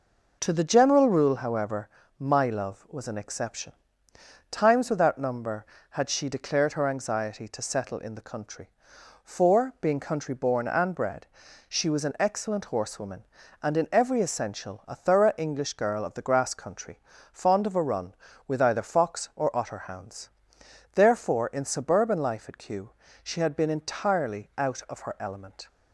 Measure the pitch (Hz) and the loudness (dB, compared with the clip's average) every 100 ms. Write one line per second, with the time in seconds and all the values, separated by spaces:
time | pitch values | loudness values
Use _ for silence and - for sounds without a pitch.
0 | _ _ _ _ - 165 160 226 269 285 | _ _ _ _ -2 0 6 6 8 8
1 | 269 175 143 127 123 113 104 104 104 _ | 6 6 4 2 -2 -2 -2 -4 -8 _
2 | _ _ 139 143 127 107 98 98 _ 151 | _ _ 2 2 2 0 -4 -8 _ -12
3 | 120 107 - - 117 - - _ _ _ | -8 -10 -10 -8 -6 -8 -16 _ _ _
4 | _ _ - - _ - 214 240 240 196 | _ _ -20 -20 _ 4 4 6 2 2
5 | 160 - 135 123 113 107 - - _ - | 2 2 -4 -4 -6 -8 -10 -20 _ -6
6 | 135 - 139 131 - 147 147 147 139 135 | -4 -4 -4 -6 -2 2 2 0 -2 -2
7 | 123 110 107 104 110 - - 135 120 117 | -4 -2 -4 -8 -14 -10 -4 -4 -4 -8
8 | 113 110 - 117 104 - 95 _ _ - | -8 -12 -12 -12 -12 -16 -18 _ _ -20
9 | - - - - 180 208 262 _ 160 143 | -20 -20 -18 2 4 4 2 _ -2 -2
10 | - 151 - 131 127 123 117 151 180 160 | -2 -6 -4 -2 0 0 0 0 -2 -2
11 | 104 85 - _ - - _ - 170 151 | -6 -6 -18 _ -20 -20 _ -4 0 0
12 | 147 - 202 - - 208 - 120 107 - | -2 -2 -2 -2 -6 -6 -4 -4 -4 -8
13 | 101 92 _ _ - _ 147 151 151 208 | -12 -12 _ _ -20 _ -2 0 2 2
14 | 247 254 175 - 110 98 104 98 - - | 2 0 -2 -2 -6 -6 -12 -14 -14 -4
15 | - 190 214 - 156 143 143 - 107 107 | 2 6 4 2 -4 -4 -6 -4 -2 -2
16 | 95 123 123 127 127 - 107 92 - 82 | -6 -8 2 2 2 -6 -12 -14 -16 -18
17 | _ - _ - 185 190 208 185 147 98 | _ -20 _ 0 4 4 2 -2 0 -2
18 | 92 _ - - - 131 127 110 - 170 | -4 _ -20 -20 -6 2 4 2 2 2
19 | 170 - - - 151 120 117 101 - 92 | 2 -2 -12 -2 -2 0 -4 -10 -12 -14
20 | 95 - - _ _ _ - - _ - | -14 -18 -20 _ _ _ -20 -20 _ 6
21 | 208 233 - 123 117 139 139 - 127 180 | 6 6 0 0 0 -4 -6 -6 2 2
22 | 226 190 135 110 - - - 101 98 _ | 2 0 -2 -4 -10 -20 -10 -8 -8 _
23 | _ - - - 160 147 156 151 - - | _ -18 -10 -2 -2 0 0 -2 -6 -4
24 | 208 190 131 104 104 - 139 123 - - | 0 0 0 -6 -10 -4 -4 -4 -12 -12
25 | - - 101 98 98 - - _ _ | -10 -8 -8 -10 -16 -20 -20 _ _